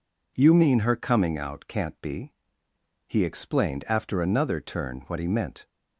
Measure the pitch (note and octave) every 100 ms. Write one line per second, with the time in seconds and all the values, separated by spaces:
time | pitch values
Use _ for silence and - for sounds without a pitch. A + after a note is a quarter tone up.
0 | _ _ _ - D3 E3+ D#3+ B2 G#2+ A#2+
1 | - A#2+ F2 D#2 C#2+ D2 - A2 E2 -
2 | D2+ D2+ C#3+ _ _ _ _ _ _ _
3 | _ A2 E2+ - - C#3+ F#2 C#2 - A2
4 | - F#2+ E2+ A#2 D3+ E2 - E2+ C2+ B1+
5 | C2 E2 E2+ A2+ D#2+ - - _ _